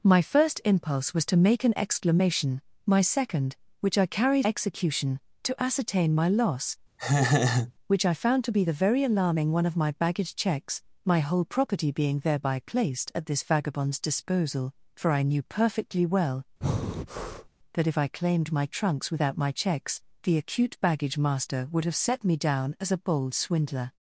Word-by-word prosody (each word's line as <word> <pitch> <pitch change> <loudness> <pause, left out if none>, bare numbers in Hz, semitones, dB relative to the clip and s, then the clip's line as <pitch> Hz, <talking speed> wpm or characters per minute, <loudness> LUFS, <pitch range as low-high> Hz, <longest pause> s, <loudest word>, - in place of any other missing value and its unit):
My 185 -3 +7
first 300 - +3
impulse 155 -10 +1
was 165 -3 0
to 180 - +3
make 210 +8 +5
an 235 -4 +3
exclamation, 170 -8 +1 0.2
my 195 -1 +6
second, 180 - 0 0.3
which 200 0 +2
I 190 - +4
carried 265 +7 +2
execution, 160 -10 -1 0.3
to 255 +1 -2
ascertain 215 - +1
my 160 +2 +3
loss; 200 - +1 1.1
which 195 -1 +3
I 175 - +3
found 245 +8 +1
to 235 - -2
be 205 -3 +3
the 165 -5 -1
very 220 - +3
alarming 175 - +1
one 170 +1 +2
of 175 0 -1
my 155 -1 +1
baggage 170 +4 -2
checks; 160 -8 -2 0.2
my 175 -2 +4
whole 175 +4 0
property 200 - -1
being 145 0 -1
thereby 140 -3 -1
placed 190 - -2
at 170 - -4
this 145 -4 -1
vagabond's 145 -3 -1
disposal, 140 -3 -2 0.2
for 170 - 0
I 140 -1 +2
knew 145 +1 +1
perfectly 215 - -1
well, 165 -8 0 1.3
that 165 -1 +1
if 160 - -1
I 145 -2 +1
claimed 170 0 -1
my 145 -2 +1
trunks 160 -2 -2
without 150 -4 -1
my 140 -1 0
checks, 160 0 -2 0.2
the 170 -3 +3
acute 240 +11 -1
baggage 150 -5 0
master 135 -2 -1
would 165 0 0
have 170 -2 -1
set 250 -3 0
me 170 -3 +3
down 140 -2 -1
as 195 0 -3
a 190 - +2
bold 140 -8 -2
swindler. 140 -7 -1
165 Hz, 170 wpm, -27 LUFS, 145-195 Hz, 1.3 s, My